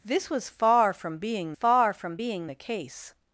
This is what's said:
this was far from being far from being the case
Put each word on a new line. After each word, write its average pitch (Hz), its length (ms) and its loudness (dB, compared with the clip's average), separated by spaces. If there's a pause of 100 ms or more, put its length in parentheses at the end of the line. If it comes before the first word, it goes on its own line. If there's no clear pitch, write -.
this 294 280 -2
was 262 180 -4
far 226 440 4
from 160 260 -8
being 190 340 -4
far 233 420 4
from 170 240 -8
being 190 320 -6
the 139 80 -10
case - 600 -10 (180)